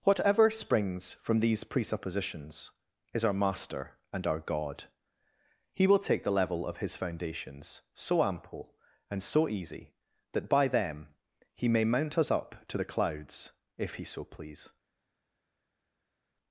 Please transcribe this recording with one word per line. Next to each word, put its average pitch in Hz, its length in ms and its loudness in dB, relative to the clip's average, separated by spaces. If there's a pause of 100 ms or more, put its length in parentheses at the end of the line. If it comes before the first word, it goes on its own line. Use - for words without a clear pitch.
Whatever 202 460 4
springs 101 640 0
from - 260 0
these 113 240 2
presuppositions 92 1080 -2 (420)
is - 100 2
our 104 120 4
master 95 640 0 (120)
and 90 140 -6
our 80 140 2
God; 76 460 -4 (880)
he - 140 2
will 196 140 6
take 127 240 0
the 101 120 0
level 87 300 0
of 85 120 -6
his - 180 -2
foundations 82 880 -6 (100)
so 170 300 0
ample 87 500 -6 (380)
and 98 100 -2
so 160 260 2
easy 82 460 -6 (380)
that 98 180 -2
by 143 180 4
them 85 420 -2 (440)
he - 140 -2
may 113 180 4
mount 131 320 0
us 160 140 2
up - 380 -4
to 104 100 -4
the 95 80 -2
clouds, 78 680 -2 (240)
if 101 200 -4
he 90 100 -8
so - 180 -4
please. - 480 -10 (1800)